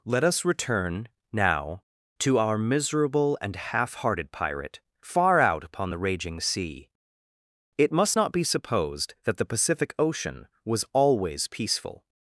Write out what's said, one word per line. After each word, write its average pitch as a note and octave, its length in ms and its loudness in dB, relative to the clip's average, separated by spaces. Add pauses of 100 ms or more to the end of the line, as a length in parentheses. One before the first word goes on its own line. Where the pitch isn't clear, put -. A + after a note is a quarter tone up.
Let A#2+ 180 0
us F3 200 2
return, G#2+ 680 -2 (220)
now, F2 520 0 (360)
to C3 200 4
our G#2+ 180 2
miserable C#3+ 840 0
and G2+ 160 -6
half A#2 400 -2
hearted F2 360 -2
pirate, D2 480 -6 (200)
far F3+ 400 4
out F2 240 4
upon F#2+ 280 -6
the F2 80 -4
raging F2 420 -2
sea. D#2 500 -6 (880)
It D3 140 4
must G3 260 2
not G#3+ 160 2
be F3 120 0
supposed D#2+ 720 -2 (100)
that A2 140 0
the A2 60 0
Pacific - 520 -2
Ocean D#2 520 -4 (160)
was A2 280 -2
always A2+ 540 2
peaceful. - 580 -6 (160)